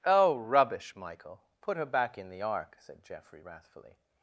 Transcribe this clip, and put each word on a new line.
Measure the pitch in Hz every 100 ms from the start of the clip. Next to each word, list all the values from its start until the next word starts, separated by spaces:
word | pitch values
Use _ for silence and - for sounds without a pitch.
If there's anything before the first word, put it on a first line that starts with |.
"Oh, | 180 196 190
rubbish, | 131 110 139 127 139 -
Michael! | 101 87 85 - - _ _
put | - 175
her |
back | 143 131 120 -
in | 95
the | 92
Ark," | 107 98 76 _
said | - 76
Geoffrey | _ 82 _ 80
wrathfully. | 90 82 _ - - _ _ _